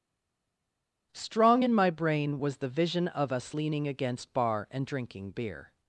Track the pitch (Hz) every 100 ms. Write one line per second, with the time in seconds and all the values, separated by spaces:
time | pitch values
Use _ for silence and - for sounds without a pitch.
0 | _ _ _ _ _ _ _ _ _ _
1 | _ - - 220 226 247 247 220 185 160
2 | 165 151 147 143 143 131 131 131 170 175
3 | 175 - 135 127 - 151 151 151 147 135
4 | 131 123 - 135 117 107 - 135 135 139
5 | 117 98 98 90 113 76 67 _